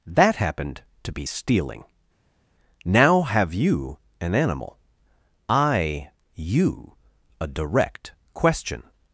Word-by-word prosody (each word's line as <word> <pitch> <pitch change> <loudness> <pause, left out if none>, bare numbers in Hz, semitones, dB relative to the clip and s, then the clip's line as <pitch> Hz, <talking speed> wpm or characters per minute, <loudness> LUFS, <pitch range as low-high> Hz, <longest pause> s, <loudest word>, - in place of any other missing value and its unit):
That 190 - +5
happened 70 -4 -4 0.2
to - - -8
be 70 - -9
stealing. 70 - -2 1.0
Now 140 - +7
have 105 - +1
you 65 -6 -1 0.2
an 85 0 -3
animal? - - -1 0.7
I 80 - +1 0.2
you 130 - -1 0.5
a 80 - -5
direct 75 +2 -2 0.2
question." - - -1
85 Hz, 100 wpm, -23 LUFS, -, 1.0 s, Now